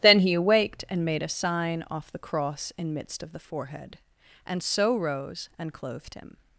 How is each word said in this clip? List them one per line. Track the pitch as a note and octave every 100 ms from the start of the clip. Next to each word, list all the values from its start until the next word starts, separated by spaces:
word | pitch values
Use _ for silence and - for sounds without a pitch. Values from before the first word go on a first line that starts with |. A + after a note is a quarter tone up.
Then | G#3+ G#3
he | F#3
awaked | E3+ F#3 A3 G3+ - -
and | F#3
made | E3 D#3
a | D#3
sign | - F3+ E3+ E3+ E3 -
off | D#3+ -
the | -
cross | - D#3+ C#3+ D3 - -
in | E3
midst | D3+ - -
of | D#3+
the | E3
forehead, | - D#3 C3 D3 C3+ - _ _ _ -
and | - F3+
so | - - G#3
rose | A#3+ D#3+ C#3 C#3+ E3+ - -
and | E3
clothed | - C3+ A#2+ -
him. | - - - _